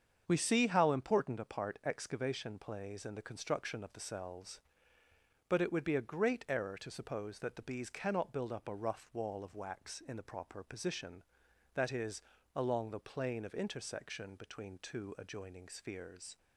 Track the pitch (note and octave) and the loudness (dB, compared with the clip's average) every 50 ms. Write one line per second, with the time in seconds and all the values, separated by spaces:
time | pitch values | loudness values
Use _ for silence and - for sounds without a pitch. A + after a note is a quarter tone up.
0 | _ _ _ _ _ - F3 D#3+ - - A#3 A#3 B3 A3 F3+ F#3 E3 D#3 C#3+ B2+ | _ _ _ _ _ 4 4 4 6 6 8 8 8 8 8 8 10 10 8 4
1 | - - G#3+ G3+ C3 - A#2+ G#2 A2 _ - - G2+ G#2 - - - D3 - - | 4 4 4 4 6 4 -2 -2 -2 _ 0 0 0 0 0 0 0 -2 0 0
2 | - - - A#2 B2+ C3 B2+ - - A#2 G#2 F#2+ - - A2 G2+ G2 G2 G#2 G2 | -2 -4 -2 0 2 0 0 0 -4 -6 -8 -6 -6 -6 -6 -4 -4 -6 -6 -6
3 | - G#2+ G#2 A2 - - A#2 G#2 - - D3+ - - - - A2+ G2 F#2+ - G#2 | -6 -6 -6 -6 -8 -8 -10 -8 2 2 2 2 2 -4 -4 -4 -6 -8 -10 -10
4 | - - A2+ F#2+ F#2 F2+ F2+ F2+ F#2+ - - - _ _ _ _ _ _ _ _ | -6 -4 -4 -4 -4 -6 -8 -10 -10 -12 -14 -14 _ _ _ _ _ _ _ _
5 | _ _ - _ _ _ _ _ _ _ F#3 E3+ F3 D#3+ F3 E3 C#3+ E3 D3+ C3+ | _ _ -20 _ _ _ _ _ _ _ 4 4 4 4 2 2 2 4 2 2
6 | A#2+ - D#3 E3 G#3 A#3+ B3+ - - - C#3 A#2+ G2+ G2 G2 F#2+ - B2 - - | 2 0 0 2 4 4 2 0 0 0 2 2 2 0 -4 -6 -8 -8 -8 -8
7 | B2 - C3+ G#2+ G#2 G#2 G2+ - - A#2+ - - A#2 - B2+ B2 A#2+ - - - | -6 -4 -4 -2 -2 -4 -6 -4 -4 -4 -4 -4 -6 -4 -4 -4 -4 -6 -6 -2
8 | - G3 G3 F#3 - - - C#3+ B2 A2+ A#2 G#2 _ A#2+ G#2 G2+ A2 A2+ A2 - | 0 2 2 2 0 0 0 -2 0 0 -2 -4 _ -6 -4 0 0 0 0 0
9 | - - - A#2 A2+ G#2+ G2 G2 G2+ F2+ F#2+ G#2 G2 F#2+ F#2 - _ - - - | -6 -8 -4 -2 -2 -2 -2 -4 -6 -6 -6 -6 -4 -4 -4 -6 _ -10 -10 -10
10 | D#4 - B2 G#2+ G2 - - G2 F2 _ - G2+ F#2+ _ - G#2+ - - - - | -8 -6 -8 -8 -8 -6 -6 -8 -8 _ -10 -10 -10 _ -10 -2 -2 -2 -2 -2
11 | - F2+ E2+ F#2 - _ _ _ _ _ _ _ _ _ _ C#3 C3 B2 C3+ B2 | -6 -8 -12 -14 -18 _ _ _ _ _ _ _ _ _ _ 2 2 2 2 0
12 | A2+ G#2+ G2+ - - - - _ _ _ _ C#3 B2+ B2 B2 A#2 A2+ A2 G#2+ G#2 | 0 0 -2 -6 -12 -16 -20 _ _ _ _ 2 4 4 4 4 2 0 -4 -6
13 | _ - - C#3+ C3 B2+ A#2+ A2+ G#2+ G2 - - G3+ G3+ - B2+ - - - G#2 | _ -6 -4 0 0 0 0 -2 -4 -2 -2 -2 -2 -2 -2 -6 -6 -6 -6 -6
14 | - - - - G#2 G2 G2 - G#2+ _ - - G#2+ G2 F#2 F#2 - - - A#2+ | -6 -6 -8 -8 -8 -10 -10 -12 -12 _ -8 -8 -8 -8 -8 -10 -10 -6 -4 -4
15 | G2+ G2 - - - - - G#2 F#2+ F#2+ F2+ F#2 F2+ F#2 - - _ A2 G2 F#2 | -4 -4 -6 -8 -8 -8 -6 -8 -6 -8 -10 -12 -12 -12 -14 -8 _ -6 -6 -6
16 | F2 F2+ F2+ F#2 - - - _ _ _ _ | -6 -8 -10 -12 -12 -14 -14 _ _ _ _